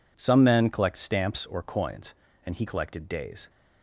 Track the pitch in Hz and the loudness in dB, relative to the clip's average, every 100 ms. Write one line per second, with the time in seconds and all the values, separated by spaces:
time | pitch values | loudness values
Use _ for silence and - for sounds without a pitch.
0 | _ - - 131 131 117 113 - 92 - | _ -6 4 6 8 6 2 0 -2 0
1 | - 101 95 - - 90 - 107 78 50 | -2 0 0 -4 -6 -8 -6 -4 -4 -8
2 | - _ _ _ - 90 107 90 76 85 | -16 _ _ _ -12 -8 -6 -4 -6 -8
3 | 80 82 58 50 - _ _ _ | -8 -8 -8 -10 -12 _ _ _